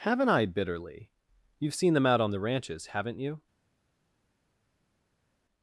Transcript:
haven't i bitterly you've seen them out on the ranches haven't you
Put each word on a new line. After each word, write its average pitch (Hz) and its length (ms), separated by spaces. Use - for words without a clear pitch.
haven't 247 280
i 127 180
bitterly 87 640
you've 151 160
seen 175 180
them 135 140
out 120 140
on 107 100
the 98 80
ranches 107 480
haven't 107 320
you 147 220